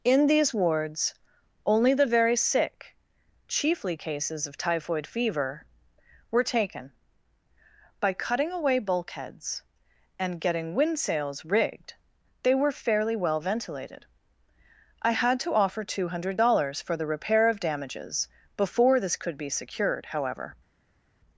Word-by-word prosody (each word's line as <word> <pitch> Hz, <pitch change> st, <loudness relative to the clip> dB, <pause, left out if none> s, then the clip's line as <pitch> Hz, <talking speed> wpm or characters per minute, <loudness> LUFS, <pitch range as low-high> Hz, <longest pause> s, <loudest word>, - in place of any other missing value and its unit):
In 260 Hz, +4 st, +6 dB
these 305 Hz, -1 st, +5 dB
wards 155 Hz, -, 0 dB, 0.5 s
only 225 Hz, +5 st, +5 dB
the 285 Hz, +1 st, +4 dB
very 235 Hz, 0 st, +4 dB
sick, 235 Hz, -, 0 dB, 0.5 s
chiefly 290 Hz, -, 0 dB
cases 155 Hz, 0 st, -3 dB
of 145 Hz, -, -15 dB
typhoid 165 Hz, -2 st, -1 dB
fever, 150 Hz, -, -2 dB, 0.7 s
were 240 Hz, +2 st, +4 dB
taken. 200 Hz, -, -2 dB, 1.1 s
By 200 Hz, -2 st, +2 dB
cutting 245 Hz, -, -1 dB
away 285 Hz, -8 st, +2 dB
bulkheads, 180 Hz, -5 st, -4 dB, 0.6 s
and 180 Hz, -3 st, -4 dB
getting 165 Hz, -2 st, -1 dB
wind 310 Hz, -, +2 dB
sails 145 Hz, -, -2 dB
rigged, 205 Hz, +7 st, 0 dB, 0.5 s
they 255 Hz, +1 st, +4 dB
were 290 Hz, +2 st, +3 dB
fairly 225 Hz, -3 st, 0 dB
well 165 Hz, -7 st, 0 dB
ventilated. 200 Hz, +8 st, -5 dB, 1.0 s
I 230 Hz, -, +4 dB
had 245 Hz, +2 st, +2 dB
to 340 Hz, -, -2 dB
offer 215 Hz, 0 st, +2 dB
two 190 Hz, -2 st, -3 dB
hundred 180 Hz, +3 st, -4 dB
dollars 190 Hz, -12 st, +3 dB
for 170 Hz, -, -3 dB
the 160 Hz, -1 st, -4 dB
repair 220 Hz, +9 st, +3 dB
of 225 Hz, -3 st, 0 dB
damages 145 Hz, -7 st, -3 dB, 0.3 s
before 240 Hz, +6 st, +4 dB
this 185 Hz, -3 st, 0 dB
could 170 Hz, -5 st, -6 dB
be 145 Hz, -1 st, -6 dB
secured, -, -, -2 dB
however. -, -, -5 dB
200 Hz, 130 wpm, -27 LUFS, 160-240 Hz, 1.1 s, In